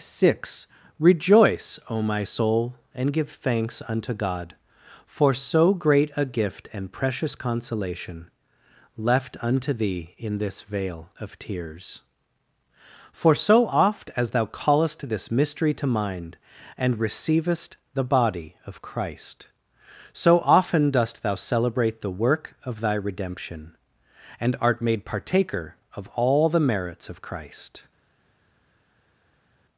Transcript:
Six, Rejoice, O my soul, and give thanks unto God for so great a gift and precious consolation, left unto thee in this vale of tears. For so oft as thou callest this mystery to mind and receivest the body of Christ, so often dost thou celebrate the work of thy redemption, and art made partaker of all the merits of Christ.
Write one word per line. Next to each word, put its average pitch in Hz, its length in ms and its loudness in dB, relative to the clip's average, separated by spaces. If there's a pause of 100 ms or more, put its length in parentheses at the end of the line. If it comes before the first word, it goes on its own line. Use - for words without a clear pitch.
Six, - 640 0 (340)
Rejoice, 170 800 4 (100)
O 113 120 -2
my 107 220 0
soul, 113 560 0 (180)
and 131 180 -2
give 147 160 -2
thanks 113 580 -4
unto 113 260 -2
God 90 420 -4 (500)
for 139 280 2
so 165 400 2
great 147 420 2
a 147 100 0
gift 113 460 -4
and 95 200 -8
precious 131 420 -4
consolation, 95 960 -6 (680)
left 120 460 0
unto 131 320 0
thee 95 460 -2
in 104 180 -4
this 101 240 -4
vale 92 480 -6 (100)
of - 200 -12
tears. 85 640 -10 (1080)
For - 220 4
so 220 320 4
oft 165 500 0
as 120 160 -2
thou 113 140 2
callest 147 640 0
this 107 220 -4
mystery 147 420 0
to 147 140 -4
mind 98 500 -2 (400)
and 127 220 0
receivest 156 760 -2 (180)
the 131 80 0
body 113 500 0 (140)
of - 160 -14
Christ, - 640 -8 (680)
so 170 280 4
often 151 500 6
dost 123 320 0
thou 104 100 0
celebrate 117 680 0
the 101 80 -4
work 120 520 -2
of 110 180 -8
thy 107 120 0
redemption, 90 800 -6 (680)
and 123 220 0
art 120 180 2
made 113 260 -2
partaker 101 680 -2 (200)
of 95 140 -10
all 139 400 2
the 165 120 2
merits 95 480 -2
of 90 140 -14
Christ. - 640 -14 (1900)